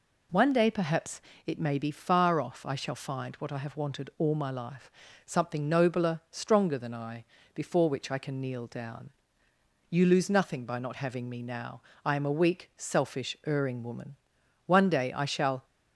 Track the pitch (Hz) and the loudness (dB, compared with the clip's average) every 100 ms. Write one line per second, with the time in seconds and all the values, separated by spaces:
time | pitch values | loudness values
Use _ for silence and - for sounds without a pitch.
0 | _ _ _ 175 269 262 220 214 156 160 | _ _ _ 2 4 6 4 2 0 0
1 | - - - - - - 160 143 147 - | -2 -16 -18 -12 -8 -2 0 0 -2 -6
2 | - 180 175 165 120 - 135 135 - 139 | 2 4 4 2 -2 -8 -8 -6 -6 -8
3 | - 135 123 - 151 143 143 151 143 135 | -6 -6 -8 -8 -8 -6 -8 -6 -6 -6
4 | 135 _ 156 151 139 131 120 135 - - | -12 _ 0 0 -4 -6 -10 -14 -20 -20
5 | - - - 180 165 151 147 170 175 175 | -20 -20 -2 -2 0 -4 0 4 4 4
6 | 170 165 _ - - 214 190 135 120 117 | 0 -2 _ -14 2 4 4 -2 -6 -10
7 | 113 117 - _ _ - 151 175 165 139 | -10 -12 -14 _ _ -10 0 2 2 0
8 | - 135 - 131 131 127 117 123 117 113 | -4 -6 -4 -6 -6 -8 -8 -10 -10 -12
9 | - _ _ _ _ _ _ _ _ 170 | -16 _ _ _ _ _ _ _ _ 4
10 | 180 185 180 202 - 139 123 123 127 117 | 6 6 4 0 0 -6 -6 -6 -6 -6
11 | 135 123 123 120 120 120 123 127 _ - | -6 -6 -8 -10 -8 -8 -10 -14 _ -6
12 | 151 143 143 151 170 165 - _ - 170 | -2 0 0 2 2 2 -12 _ -2 0
13 | 135 135 123 - - 147 135 123 117 127 | 0 -4 -8 -8 -2 0 -2 -4 -8 -10
14 | 135 139 _ _ _ _ - 185 196 151 | -14 -18 _ _ _ _ 4 6 6 2
15 | 127 131 139 - 139 131 _ _ _ | 0 -2 -4 0 0 0 _ _ _